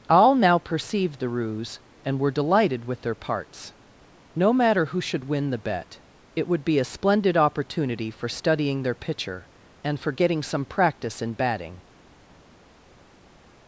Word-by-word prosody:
All 265 - +9
now 185 -10 +6
perceived 170 - -3
the 125 - -3
ruse 115 -2 -5 0.2
and 135 0 -2
were 140 +1 +2
delighted 150 - +2
with 125 0 -6
their 115 -1 -2
parts. - - -7 0.6
No 190 +6 +4
matter 225 -9 +4
who 180 +5 -3
should 165 -7 -4
win 140 0 -2
the 125 - -3
bet, - - -7 0.4
it - - -1
would 175 -5 -1
be 155 -3 +3
a 130 - 0
splendid 200 - +2
opportunity 145 -6 0
for 120 +2 -7
studying 145 -1 0
their 125 -2 -1
pitcher, 95 - -7 0.3
and 145 0 -2
for 150 - -3
getting 170 +3 +1
some 145 -1 -3
practice 145 - 0
in 115 0 -4
batting. 105 -8 -3
145 Hz, 155 wpm, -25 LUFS, 120-175 Hz, 0.6 s, All